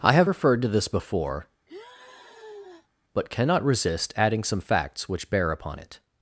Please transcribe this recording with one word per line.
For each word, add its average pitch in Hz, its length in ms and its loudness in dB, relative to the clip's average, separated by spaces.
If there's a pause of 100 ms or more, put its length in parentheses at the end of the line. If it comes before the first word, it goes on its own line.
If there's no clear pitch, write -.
I 117 100 6
have 180 180 6
referred 139 340 2
to 123 80 0
this 104 200 2
before, 80 600 -4 (1600)
but - 160 -4
cannot 156 340 0
resist 110 540 -2
adding 110 260 2
some 101 180 -4
facts - 500 -2
which - 180 -6
bear 90 220 0
upon 76 280 -8
it. - 220 -18 (240)